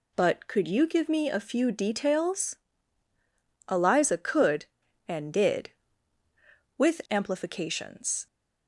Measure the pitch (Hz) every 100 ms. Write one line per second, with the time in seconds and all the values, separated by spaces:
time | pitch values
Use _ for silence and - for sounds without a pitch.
0 | _ - 175 - - 214 160 202 320 339
1 | 311 311 302 208 - 240 254 208 202 220
2 | 285 302 339 381 - - _ _ _ _
3 | _ _ _ _ _ _ - 185 180 262
4 | 302 170 - 311 180 151 - _ _ _
5 | - 165 151 151 196 - - _ _ _
6 | _ _ _ _ _ _ _ - 302 330
7 | - 208 190 185 175 - 165 - - 50
8 | - - - _ _ _